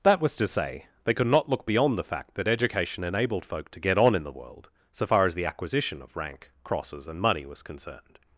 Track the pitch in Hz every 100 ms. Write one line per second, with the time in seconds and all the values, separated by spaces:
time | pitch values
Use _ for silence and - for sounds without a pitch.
0 | 196 190 156 - 104 - 73 - - _
1 | - 117 117 147 143 131 - 107 143 101
2 | - 73 - - 98 113 120 98 87 -
3 | 87 98 123 98 - 80 76 - 92 95
4 | 120 98 73 67 62 - - _ _ -
5 | 107 107 95 85 85 - 87 139 - 71
6 | 65 85 76 69 - _ - 85 - 73
7 | 73 82 110 82 69 71 - 71 - 62
8 | _ _ _